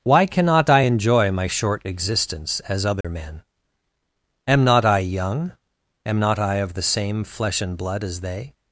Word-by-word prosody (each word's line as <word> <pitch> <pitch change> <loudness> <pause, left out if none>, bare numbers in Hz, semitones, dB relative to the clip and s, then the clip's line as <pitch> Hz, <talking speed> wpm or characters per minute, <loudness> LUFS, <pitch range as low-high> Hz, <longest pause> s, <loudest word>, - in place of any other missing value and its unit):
Why 145 +9 +6
cannot 165 -5 +3
I 135 -1 +7
enjoy 115 -4 +3
my 95 0 -3
short 100 +3 -2
existence 90 -4 -2
as 95 +1 -3
other 100 -4 -3
men? 80 -1 -12 1.0
Am 135 0 +4
not 120 -2 +5
I 100 -2 +4
young 95 - -4 0.5
am 110 0 -1
not 105 0 +1
I 100 -1 -1
of 100 -3 -4
the 95 - -7
same 105 +3 -1
flesh 110 -3 -3
and 90 -3 -6
blood 95 +4 -6
as 90 -3 -7
they?' 100 +9 -10
100 Hz, 170 wpm, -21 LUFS, 95-120 Hz, 1.0 s, I